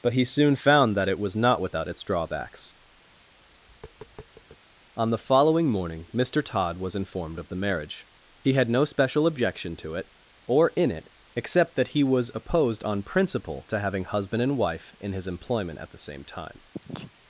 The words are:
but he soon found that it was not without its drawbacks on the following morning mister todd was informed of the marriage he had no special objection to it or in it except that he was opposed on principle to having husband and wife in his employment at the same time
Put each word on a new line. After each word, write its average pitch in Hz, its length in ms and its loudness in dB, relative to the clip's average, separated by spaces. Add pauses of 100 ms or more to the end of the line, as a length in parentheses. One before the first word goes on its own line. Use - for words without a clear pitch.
but 120 120 0
he 123 120 4
soon 147 300 4
found 135 420 6
that 95 120 2
it 90 100 0
was 98 160 -2
not 117 260 4
without 82 260 -2
its 85 160 -8
drawbacks 80 720 -4 (2250)
on 113 140 0
the 113 80 2
following 156 520 4
morning 87 420 -2
mister 127 300 0
todd 87 360 -2
was 92 180 -4
informed 85 440 -6
of 82 80 -12
the 92 80 -8
marriage 92 500 -4 (360)
he 135 120 2
had 127 140 4
no 123 160 4
special 151 420 2
objection 110 520 0
to 80 160 -8
it - 160 -6 (380)
or 151 280 4
in 170 160 2
it 78 180 -8 (240)
except - 420 0
that 127 140 0
he 143 140 2
was 127 300 2
opposed 120 500 0
on 101 200 -2
principle 117 640 -2
to 104 120 -2
having 98 240 -2
husband 104 380 -2
and 135 160 0
wife 82 420 -2
in 101 140 -6
his 95 140 -6
employment 90 520 -4
at - 120 -12
the - 60 -16
same 71 260 -10
time - 380 -12 (680)